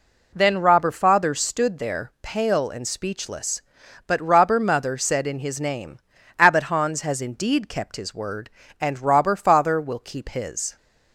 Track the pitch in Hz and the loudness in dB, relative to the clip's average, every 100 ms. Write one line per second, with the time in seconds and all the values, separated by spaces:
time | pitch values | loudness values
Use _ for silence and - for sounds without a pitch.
0 | _ _ _ 180 196 196 175 175 165 - | _ _ _ 0 0 4 4 4 4 0
1 | 185 196 170 143 - - 240 165 117 85 | 2 4 2 -4 -6 -2 -2 -2 -6 -6
2 | 120 _ - 214 226 180 127 120 120 - | -8 _ -10 -4 0 0 -2 -6 -10 -8
3 | 185 190 - 92 - - _ _ - - | -8 -8 -10 -10 -8 -10 _ _ -20 -20
4 | _ 175 160 170 185 226 214 147 131 131 | _ -4 4 6 6 2 2 0 0 -4
5 | - 143 143 139 143 135 147 131 87 131 | -2 -2 -2 -6 -8 -6 -6 -6 -10 -18
6 | _ _ _ - 175 165 147 165 151 156 | _ _ _ 4 6 6 0 -2 0 -4
7 | 156 131 123 120 220 277 214 - 104 - | -4 -4 -6 -6 -2 -2 -4 -8 -8 -10
8 | 95 110 107 107 117 _ - _ 147 135 | -12 -10 -8 -10 -12 _ -20 _ -6 -2
9 | 135 139 160 202 - 156 151 160 143 123 | 2 4 4 0 4 4 4 -2 -4 -10
10 | - 139 - 127 95 - - - _ _ | -10 -12 -8 -8 -8 -8 -10 -12 _ _
11 | _ | _